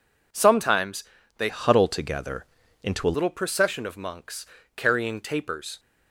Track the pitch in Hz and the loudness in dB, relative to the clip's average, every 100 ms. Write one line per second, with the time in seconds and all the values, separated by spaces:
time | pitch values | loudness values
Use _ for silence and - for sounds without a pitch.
0 | _ _ _ - 208 226 131 101 98 98 | _ _ _ 4 6 6 2 0 0 -10
1 | - _ _ _ 107 - - 113 92 - | -16 _ _ _ -6 -2 4 6 6 0
2 | 76 73 69 65 - _ _ _ 98 90 | -4 -6 -6 -10 -12 _ _ _ -6 0
3 | 90 110 175 - 185 - 196 - 104 95 | 0 2 -2 -2 -6 0 0 0 -10 -8
4 | 95 87 - - - - _ - 117 120 | -10 -10 -14 -16 -16 -20 _ 0 2 2
5 | 113 110 - 151 147 78 - - _ _ | 0 -6 -6 -6 -6 -10 -10 -16 _ _
6 | _ | _